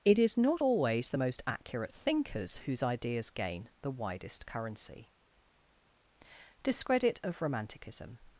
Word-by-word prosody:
It 205 +1 +7
is 230 -1 +5
not 285 +7 +2
always 130 - +3
the 145 - -3
most 130 -2 0
accurate - - -6
thinkers 280 - +1
whose 135 -1 0
ideas 120 -2 -2
gain 90 +4 -7
the 140 - -6
widest 110 -9 -4
currency. 115 -1 -7 1.5
DISCREDIT 255 -2 +6
OF 175 -3 -6
ROMANTICISM. 130 -9 -5
130 Hz, 120 wpm, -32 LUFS, -, 1.5 s, It